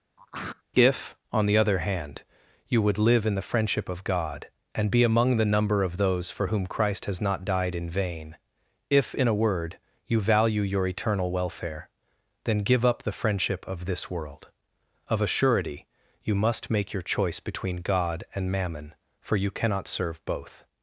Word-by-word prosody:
If, - - +4 0.2
on 110 - +2
the 105 +1 +4
other 105 -3 +4
hand, 85 -5 -4 0.4
you 115 - +3
would 105 -1 +1
live 115 +1 +4
in 105 -2 +1
the 95 - -4
friendship 110 -3 0
of 90 +1 -6
God, 90 -5 -3 0.3
and 105 -2 +1
be 120 +2 +5
among 120 +2 +4
the 110 - +3
number 105 -1 +2
of 90 -2 -3
those 95 -3 +1
for 100 - -2
whom 100 -2 -1
Christ 105 0 0
has 95 -3 -1
not 100 -2 -1
died 95 -2 0
in 85 0 -4
vain; 85 -4 -4 0.5
if, 140 -1 +3
in 130 -3 +3
a 110 - +2
word, 95 -7 -1 0.3
you 115 -1 +2
value 110 0 +3
your 95 -1 0
eternal 95 -1 -1
welfare, 90 -3 -5 0.5
then 110 -2 +1
give 125 +4 +3
up 120 -1 +2
the - - -2
friendship 100 -3 -1
of 90 -2 -6
this 90 -1 +1
world; 75 -6 -8 0.6
of - - 0
a - - +2
surety 70 - +2 0.4
you 105 - 0
must 110 +3 +1
make 105 -3 0
your 100 - -3
choice - - 0
between 90 -2 -4
God 90 -1 -1
and 95 -2 -3
Mammon, 85 -5 -4 0.2
for 105 - -1
you 100 0 -1
cannot 100 -3 -1
serve 85 -1 +1
both. - - -7
100 Hz, 180 wpm, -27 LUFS, 90-110 Hz, 0.6 s, be